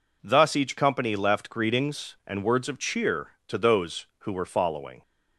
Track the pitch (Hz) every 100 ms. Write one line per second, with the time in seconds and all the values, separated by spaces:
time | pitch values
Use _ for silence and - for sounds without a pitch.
0 | _ _ 104 135 156 147 131 - 143 135
1 | 120 104 101 104 - 113 110 120 143 147
2 | - - - 101 101 123 127 131 - 233
3 | 208 80 73 _ - 110 117 107 85 -
4 | - _ - 92 90 107 87 76 67 62
5 | _ _ _